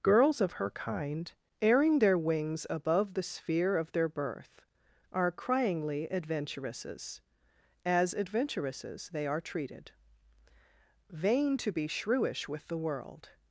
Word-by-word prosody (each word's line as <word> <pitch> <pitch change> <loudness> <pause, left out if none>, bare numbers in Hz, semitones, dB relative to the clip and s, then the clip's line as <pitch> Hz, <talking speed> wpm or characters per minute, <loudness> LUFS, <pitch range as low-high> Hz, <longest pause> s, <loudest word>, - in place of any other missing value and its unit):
Girls 245 +7 +7
of 185 -3 +2
her 100 0 -3
kind, 150 - -5 0.3
airing 280 +8 +7
their 195 -5 +7
wings 160 -1 -1
above 170 +6 +1
the 190 - -1
sphere 180 +1 0
of 160 0 -2
their 165 -1 +2
birth, 145 -5 -7 0.5
are 180 -1 +2
cryingly 170 - 0
adventuresses. 160 -5 -5 0.6
As 180 0 +3
adventuresses 205 - -3
they 150 -3 -3
are 150 +3 -1
treated. 155 -5 -7 1.2
Vain 250 - +2
to 215 - -1
be 160 -4 -2
shrewish 230 +10 0
with 150 +1 -8
the 165 - -4
world! 150 -6 -6
170 Hz, 125 wpm, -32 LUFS, 155-205 Hz, 1.2 s, Girls